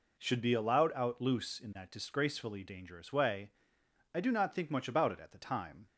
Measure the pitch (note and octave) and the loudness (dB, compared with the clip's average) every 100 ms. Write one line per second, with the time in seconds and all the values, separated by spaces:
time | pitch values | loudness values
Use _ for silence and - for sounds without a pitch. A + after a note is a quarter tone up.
0 | _ _ - B2 A#2+ A#2+ A2 B2+ D#3+ C3+ | _ _ -2 2 4 2 4 6 4 4
1 | B2 A#2+ B2+ B2 - - A2 G2 F#2 - | -2 2 2 2 0 -10 -10 -10 -10 -10
2 | - - D3 D3 A#2 G2+ F#2 F#2 F2+ F2 | -6 0 0 -2 -6 -6 -8 -12 -12 -14
3 | - C#3 C3 G2 G2+ _ _ _ _ _ | -2 2 2 0 -8 _ _ _ _ _
4 | _ E3+ A3+ A3+ F#3+ - D3+ C3+ - C3+ | _ -2 0 2 2 0 -2 -2 0 2
5 | C#3 F2+ - - - A#2+ E2+ E2+ G#2 | 2 0 -12 -16 -4 -4 -4 -12 -20